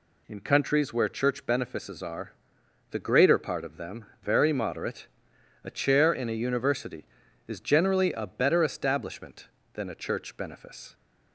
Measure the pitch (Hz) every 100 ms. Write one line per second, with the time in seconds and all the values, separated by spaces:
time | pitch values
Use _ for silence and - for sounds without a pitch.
0 | _ _ - 107 - 143 139 151 143 120
1 | 107 - 139 - - 123 120 107 - 87
2 | 87 82 98 _ _ _ _ _ _ 110
3 | - 131 175 120 - 87 80 76 85 110
4 | 110 _ - 113 151 143 101 82 101 -
5 | - _ _ _ _ _ - - - 139
6 | 160 143 120 113 120 123 131 139 92 80
7 | _ _ _ _ - 104 - 147 190 190
8 | 185 - 104 - 131 170 156 - 139 135
9 | 101 - 76 - - _ _ - 95 82
10 | - 101 - - 87 - - - - _
11 | _ _ _